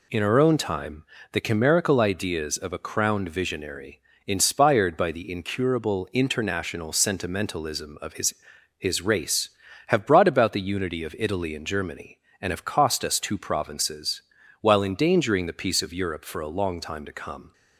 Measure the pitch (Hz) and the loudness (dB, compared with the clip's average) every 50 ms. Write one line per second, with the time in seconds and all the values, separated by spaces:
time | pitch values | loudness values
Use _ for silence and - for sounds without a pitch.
0 | _ _ - 110 104 104 113 135 151 165 160 143 - - 82 73 71 76 78 78 | _ _ -2 0 2 4 6 6 6 6 4 2 0 -4 -4 -6 -6 -10 -12 -14
1 | - _ - - - _ - 107 - - 113 107 117 139 165 175 170 - 147 123 | -18 _ -20 -20 -20 _ -4 -4 0 0 2 4 4 4 4 4 4 4 4 4
2 | 110 104 95 80 101 92 87 80 76 73 - - 95 90 90 85 - - - 110 | 4 2 2 -2 -2 -2 -2 -2 -2 -4 -6 -6 -6 -8 -8 -8 -10 -6 -2 0
3 | 107 107 107 101 98 85 78 92 90 82 - 78 76 73 71 69 67 67 - _ | 2 2 2 0 -2 -4 -2 -4 -4 -2 -4 -8 -10 -12 -12 -14 -14 -16 -20 _
4 | _ _ _ _ _ - 101 92 - - - - 139 151 143 113 98 90 80 - | _ _ _ _ _ -4 0 0 0 0 4 4 4 6 6 4 4 2 0 0
5 | 92 85 78 85 90 - 90 87 82 - - - 127 127 127 120 110 110 101 92 | -2 -2 -2 -6 -8 -8 -8 -8 -8 -8 -4 -2 0 0 0 0 0 0 -2 -2
6 | 92 - - 120 131 131 - - 110 98 85 85 82 - - 87 82 80 78 - | -4 -2 0 0 0 2 0 -2 -2 -2 -2 -2 -4 -6 -8 -8 -8 -4 0 0
7 | - 110 101 90 - 90 90 98 107 - - 82 78 80 78 - 78 76 73 - | 0 0 0 -2 -4 -6 -4 -4 -4 -4 -4 -6 -6 -6 -6 -8 -10 -10 -14 -12
8 | - 80 - - - - - _ _ - - - _ _ _ _ - 95 87 - | -12 -12 -8 -4 -4 -4 -4 _ _ -20 -20 -20 _ _ _ _ -2 -2 0 0
9 | 85 101 110 90 71 - - - - - _ _ _ - - - - - - 107 | 2 2 0 0 0 -2 -2 -2 -2 -4 _ _ _ -20 -20 -20 0 0 0 2
10 | - - 143 175 202 180 135 131 117 107 - 104 95 98 101 98 95 87 85 82 | 6 6 8 8 8 8 6 4 4 4 2 -2 -4 -2 -2 -2 -2 -4 -4 -6
11 | 80 76 - - 110 101 101 90 87 80 78 73 78 82 98 98 95 85 69 - | -6 -8 -6 -4 -2 -2 0 -2 -2 -4 -6 -8 -6 -2 -2 -2 -2 -2 -8 -12
12 | - - - _ _ _ _ _ - 92 82 - _ - - 151 143 123 - - | -16 -20 -20 _ _ _ _ _ -4 -4 -4 -4 _ -2 2 4 4 4 2 -2
13 | - 78 - - - - 107 90 - - 87 76 76 - 73 71 - - 78 76 | -2 -2 -2 -4 -2 -4 -6 -6 -4 -2 -2 -2 -2 -6 -4 -4 -4 -4 -4 -6
14 | 76 - - - _ _ _ _ _ - _ _ - 107 104 101 101 98 95 - | -6 -6 -6 -6 _ _ _ _ _ -20 _ _ 4 6 6 6 4 0 0 0
15 | 151 170 185 180 135 120 104 92 90 82 - - - 95 82 - - 76 85 90 | 2 4 4 4 4 2 0 0 0 -4 -8 -6 -4 -2 -2 -2 -4 -4 -6 -4
16 | 92 85 78 73 - - - 90 78 76 80 98 101 95 87 85 - - 80 78 | -4 -4 -4 -8 -10 -10 -8 -8 -8 -6 -4 -2 -2 -2 -4 -6 -8 -10 -10 -10
17 | 73 71 - - - - 71 69 60 82 _ _ _ _ _ | -10 -12 -14 -12 -12 -12 -12 -12 -14 -20 _ _ _ _ _